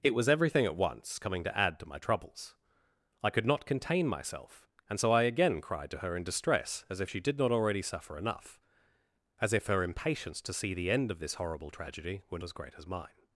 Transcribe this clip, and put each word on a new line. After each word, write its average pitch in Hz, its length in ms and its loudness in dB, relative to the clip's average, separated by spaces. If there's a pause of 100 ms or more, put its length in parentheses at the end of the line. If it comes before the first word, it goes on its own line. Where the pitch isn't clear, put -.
It 127 120 6
was 120 140 4
everything 151 360 6
at 80 100 0
once 80 440 -2
coming 92 240 -2
to 98 120 -4
add 92 240 2
to - 60 -12
my 73 140 -12
troubles. - 560 -2 (680)
I 107 60 4
could 110 160 2
not 139 220 2
contain 160 400 0
myself, - 600 -6 (220)
and 104 100 -2
so 113 120 4
I 117 120 8
again 120 380 4
cried 71 300 -6
to - 80 -6
her 87 180 -2
in 90 60 -4
distress, - 640 0
as 92 100 -6
if 95 120 -2
she 98 100 -4
did 143 180 0
not 131 140 2
already 107 300 2
suffer - 360 -8
enough, - 440 -6 (800)
as 107 100 2
if 110 160 2
her 95 160 4
impatience 87 600 -2
to - 100 -8
see 98 200 -4
the 87 160 0
end 123 220 2
of 85 80 -6
this 78 140 -6
horrible 78 360 -4
tragedy 80 600 -8
were 85 140 -6
as 82 80 -8
great 67 260 -12
as 76 80 -16
mine. 87 320 -8 (180)